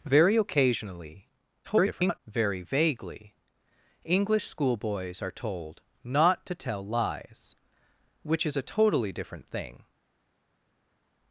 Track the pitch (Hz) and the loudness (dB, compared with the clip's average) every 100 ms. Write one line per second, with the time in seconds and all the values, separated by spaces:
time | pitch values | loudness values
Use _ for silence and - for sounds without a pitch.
0 | - 143 175 226 208 147 131 113 104 87 | 4 6 6 4 2 2 2 0 -6 -10
1 | 78 87 _ _ _ _ - 214 196 - | -12 -16 _ _ _ _ 0 2 2 0
2 | 185 - - 113 107 95 92 139 160 123 | -2 -2 -4 0 0 -2 -2 0 0 -2
3 | 92 76 - _ _ _ _ _ _ _ | -8 -10 -16 _ _ _ _ _ _ _
4 | - 185 202 214 - - 139 113 107 101 | -2 0 2 0 -2 0 0 0 -2 -4
5 | 92 90 95 - 113 92 78 - _ _ | -4 -4 -6 -4 -6 -4 -8 -12 _ _
6 | 120 135 165 180 - 175 131 101 101 117 | -4 4 4 2 -6 -8 -4 -6 -2 0
7 | 101 76 - - - - _ _ _ _ | 0 -4 -10 -20 -20 -20 _ _ _ _
8 | _ _ 147 160 156 139 - - 220 160 | _ _ -4 0 0 -2 -2 2 4 4
9 | 104 92 90 82 - 107 67 - - _ | 0 -4 -8 -10 -8 -8 -8 -12 -20 _
10 | _ _ _ _ _ _ _ _ _ _ | _ _ _ _ _ _ _ _ _ _
11 | _ _ _ | _ _ _